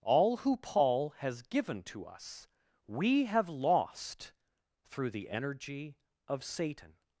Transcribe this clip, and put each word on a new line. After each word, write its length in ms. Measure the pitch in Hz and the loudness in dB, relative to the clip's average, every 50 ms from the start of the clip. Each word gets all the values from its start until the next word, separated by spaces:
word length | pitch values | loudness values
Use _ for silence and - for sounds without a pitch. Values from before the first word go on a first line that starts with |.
All 360 | _ 110 123 151 185 226 247 | _ 6 6 8 8 6 2
who 200 | - - 269 262 | 0 0 0 0
Paul 540 | - - - - - 143 131 123 127 147 147 - | 0 -4 0 4 4 6 6 6 2 0 -2 -6
has 260 | - 143 135 123 120 120 | -4 -4 -4 -4 -6 -12
given 400 | _ - 277 247 - 123 98 87 | _ -2 -2 -2 -2 -6 -6 -8
to 220 | - - 107 85 | -10 -12 -10 -12
us, 420 | 82 90 - - - - - - _ _ _ _ _ _ _ _ | -12 -14 -16 -16 -16 -16 -16 -18 _ _ _ _ _ _ _ _
we 380 | - 104 127 185 240 269 285 277 | -8 -4 0 2 2 4 2 2
have 220 | 214 202 226 208 | 2 2 2 2
lost 840 | 170 160 135 131 151 180 156 92 - - - - - - - - - _ _ _ _ _ _ _ _ _ _ _ | 0 -4 -2 2 4 4 4 4 0 -8 -12 -12 -12 -12 -14 -16 -20 _ _ _ _ _ _ _ _ _ _ _
through 280 | _ - - 131 120 | _ -6 -4 -4 -4
the 180 | 104 107 92 - | -4 -6 -8 -4
energy 680 | - 113 135 143 139 135 - 143 139 139 151 151 139 _ _ _ _ _ _ | -4 -4 -4 -4 -6 -8 -10 -12 -10 -10 -12 -14 -16 _ _ _ _ _ _
of 160 | - 139 131 - | -6 -6 -6 -4
Satan. 520 | - - - 170 151 147 - - 80 78 _ _ _ _ _ | -8 -4 -2 -2 -4 -4 -8 -16 -20 -20 _ _ _ _ _